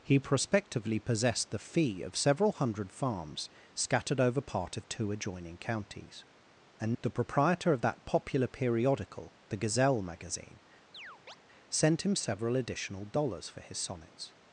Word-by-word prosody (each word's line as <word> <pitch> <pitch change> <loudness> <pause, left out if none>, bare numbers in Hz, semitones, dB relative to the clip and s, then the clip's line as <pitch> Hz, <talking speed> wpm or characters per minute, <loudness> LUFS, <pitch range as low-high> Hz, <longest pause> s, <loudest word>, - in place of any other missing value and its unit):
He 140 -3 +6
prospectively 135 - +1
possessed 120 +2 +1
the 110 - -4
fee 125 - 0
of 90 +2 -9
several 150 +9 +5
hundred 110 - -2
farms 95 - -4 0.2
scattered 145 - +1
over 125 +2 +4
part 90 -10 -5
of - - -10
two 105 -3 -3
adjoining 90 -5 -7
counties; 110 -4 -7 0.5
and 115 +2 -1
the - - 0
proprietor 165 +8 +3
of 135 -7 +3
that - - -1
popular 145 -7 +1
periodical, 125 +1 0
the - - -5
Gazelle 120 +2 +3
Magazine, 85 -3 -8 1.1
sent 160 +2 +4
him 200 0 +3
several 115 -6 0
additional 105 -5 -4
dollars 135 +3 -2
for - - -15
his - - -13
sonnets. - - -6
120 Hz, 140 wpm, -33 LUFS, 105-140 Hz, 1.1 s, He